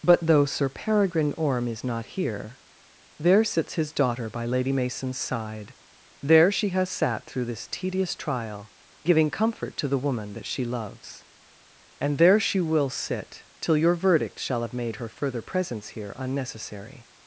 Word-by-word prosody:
But 175 -1 +6
though 150 -3 +6
Sir 140 0 0
Peregrine 170 -2 +1
Orme 135 -6 0
is 115 -2 -6
not 115 -3 -3
here, 115 - -5 0.6
there 185 +7 +6
sits 170 -8 -1
his 155 -2 -2
daughter 120 -5 0
by 120 +1 -5
Lady 125 +2 0
Mason's 130 -1 -2
side, 110 -4 -5 0.5
there 160 +5 +8
she 205 0 +1
has 185 0 0
sat 145 - -1
through 125 -1 -3
this 115 -2 -7
tedious 185 0 -2
trial, 110 -7 -5 0.3
giving 160 -2 +5
comfort 225 +7 -2
to 145 - -1
the 135 0 +1
woman 120 -7 -3
that - - -10
she 130 - -2
loves, 120 -4 -7 0.8
and 145 0 0
there 185 +5 +8
she 200 -2 +1
will 160 -5 +2
sit 130 - -5 0.2
till 160 - +2
your 165 +3 +4
verdict 175 -2 +2
shall 120 -3 -2
have 115 - -5
made 120 -3 -4
her 115 +1 -7
further 130 -1 -4
presence 125 - -4
here 105 -2 -9
unnecessary. 125 -3 -7
135 Hz, 165 wpm, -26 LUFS, 120-165 Hz, 0.8 s, there